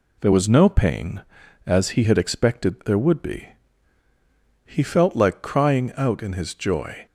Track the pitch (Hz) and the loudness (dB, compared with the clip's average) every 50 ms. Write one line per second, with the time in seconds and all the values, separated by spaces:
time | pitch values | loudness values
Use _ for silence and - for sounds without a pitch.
0 | _ _ _ _ - 104 95 95 92 104 113 143 185 202 - - - 87 64 52 | _ _ _ _ 0 2 2 4 4 6 6 6 6 6 4 2 2 2 -2 -4
1 | 65 90 92 98 - _ _ - - - _ _ _ - 90 95 92 - - 127 | -8 -10 -12 -14 -16 _ _ -20 -20 -20 _ _ _ 0 0 0 0 0 -2 -2
2 | 117 110 110 90 87 - - _ - 117 - _ - 95 - _ - - 104 101 | 2 2 2 2 0 -2 -4 _ -2 -2 -2 _ -4 -4 -4 _ -4 -2 -2 0
3 | 123 165 170 139 - - 101 - - - _ _ _ _ _ _ _ _ _ _ | 2 0 -2 -2 -4 -10 -12 -12 -14 -20 _ _ _ _ _ _ _ _ _ _
4 | _ _ _ _ _ _ _ _ _ _ _ _ _ _ - - 139 - - 180 | _ _ _ _ _ _ _ _ _ _ _ _ _ _ -6 -4 -4 -2 0 0
5 | 170 185 - 123 107 95 - _ - - - 139 143 147 139 131 127 120 - - | 0 0 2 2 0 0 0 _ -16 -4 -2 0 0 2 0 0 -2 -4 -6 -4
6 | 135 127 104 - 110 101 92 92 82 - - _ - 101 90 76 57 - - - | -4 -4 -4 -4 -6 -8 -8 -8 -8 -10 -10 _ -4 -4 -4 -4 -4 -10 -14 -16
7 | - _ | -20 _